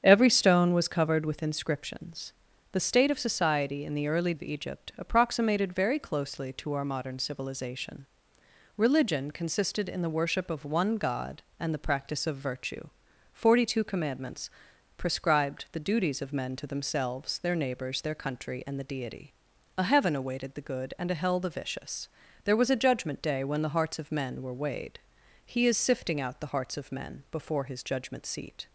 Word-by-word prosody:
Every 215 +6 +11
stone 175 -4 +8
was 175 -1 +4
covered 160 -1 +2
with 155 +1 -3
inscriptions. 155 +2 -4 0.4
The 190 - +1
state 250 - +5
of 290 - -1
society 150 - +1
in - - -6
the 145 0 -1
early 170 +3 +2
of 160 - -10
Egypt 150 -1 -7
approximated 230 -5 +3
very 195 +10 +2
closely 145 - -4
to 150 - -5
our 140 0 -1
modern 130 -1 -5
civilization. 135 -1 -5 0.7
Religion 215 - +4
consisted 185 +5 -1
in 180 - -5
the 170 - 0
worship 165 +3 0
of 155 -2 -5
one 180 +9 +1
God 65 - -3 0.2
and 165 -1 -1
the 150 0 -6
practice 140 +2 -1
of 155 -3 -1
virtue; 135 -2 -6 0.4
forty 235 +1 +6
two 220 -1 +1
commandments 145 -10 -4 0.5
prescribed 150 -4 +2
the 165 - -5
duties 170 - 0
of 140 +1 -7
men 130 -2 -3
to 145 - -8
themselves, 140 -1 -2
their 175 0 0
neighbors, 130 -3 -2
their 155 0 -3
country, 125 -3 -6
and 140 0 -5
the 135 +1 -7
Deity; 125 -4 -8 0.4
a 185 - +2
heaven 235 - +5
awaited 135 0 -6
the 145 - -10
good 130 -1 -5
and 180 +1 -1
a 165 - -5
hell 180 0 +2
the 185 0 -2
vicious; - - -6 0.3
there 210 0 +4
was 245 +2 +4
a 265 -3 +3
judgment 230 - +3
day 135 -3 0
when 150 +2 -1
the 155 +1 -2
hearts 160 -1 0
of 150 - -12
men 135 -4 -3
were 130 -1 -6
weighed: 145 +2 -5 0.5
"He 245 0 +2
is 235 -3 +5
sifting 175 - +2
out 130 0 -5
the 150 - -7
hearts 135 -1 -3
of 145 -1 -8
men 135 +1 -8
Before 155 -2 -3
his 130 -1 -9
judgment 130 -1 -5
seat." - - -7
155 Hz, 180 wpm, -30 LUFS, 135-180 Hz, 0.7 s, Every